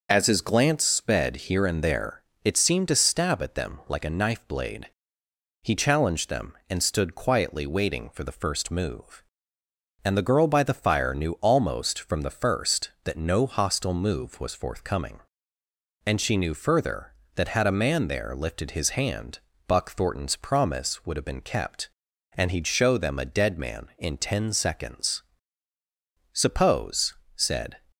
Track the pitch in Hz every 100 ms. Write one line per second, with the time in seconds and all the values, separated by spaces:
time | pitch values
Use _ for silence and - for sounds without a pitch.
0 | - 101 98 98 - 113 147 151 - -
1 | - 101 65 60 - 92 98 82 80 62
2 | 53 - _ _ 107 - - 175 190 143
3 | - - 180 110 76 - 57 - - 73
4 | 76 85 107 113 _ 67 62 107 - _
5 | _ _ _ _ _ _ - 110 147 147
6 | 117 80 - 60 53 - _ 92 - -
7 | 92 - - 123 90 76 71 90 101 69
8 | 57 - 69 - 80 73 - 87 85 60
9 | - - _ _ _ _ _ _ _ _
10 | 101 98 95 135 160 143 139 - 98 76
11 | 64 69 78 85 104 135 92 60 - -
12 | - 80 69 - 123 92 - - - _
13 | - 78 80 98 131 - 98 - 92 90
14 | 101 98 123 - 62 - 64 - - 98
15 | 67 52 _ _ _ _ _ _ _ _
16 | - 107 - 104 85 76 - 156 65 52
17 | - - _ - 87 107 104 98 120 165
18 | 87 67 55 65 80 - 76 80 73 -
19 | 135 58 57 - _ _ - 92 - -
20 | 92 67 69 - - 139 117 65 65 -
21 | - 76 73 65 - 113 71 - - _
22 | _ _ _ - 90 90 80 - 127 123
23 | 80 67 65 101 104 85 64 55 - _
24 | 85 69 - 101 110 104 87 78 57 -
25 | - - _ _ _ _ _ _ _ _
26 | _ _ _ - - - - 65 50 -
27 | - - _ - - 65 57 - _